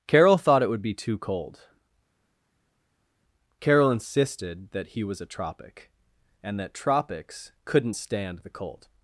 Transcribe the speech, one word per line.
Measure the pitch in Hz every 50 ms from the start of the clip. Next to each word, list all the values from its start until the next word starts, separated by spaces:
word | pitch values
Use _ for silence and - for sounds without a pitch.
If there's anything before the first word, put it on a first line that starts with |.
| _
Carol | - - 151 170 196 196
thought | 170 - 151 139 135 123
it | 101
would | 113 107
be | 98 110
too | 101 - - 120 110
cold. | 101 - - 95 87 76 69 - - - _ _ _ _ _ _ _ _ _ _ _ _ _ _ _ _ _ _ _ _ _ _ _ _ _ _ _ _ _ _ _ _ _ _ _ _ _ _ _
Carol | - 147 147 147 143 135
insisted | 123 110 - - - 143 139 - - - 95 87 85 90 95 101
that | - 98 90 -
he | - 120
was | 107 98 98 -
a | 87
tropic. | - - - 95 80 78 - 60 - _ - - _ _ _ _ _ _ _ _ _ _ _
And | - 104 101 101
that | 95 - _
tropics | - - 147 139 147 143 - 95 78 76 - - - - - _ _ _
couldn't | - - 147 120 117
stand | 101 - - - 113 101 98 92 90 85
the | - -
cold. | - - 98 80 - _ _ _ _ _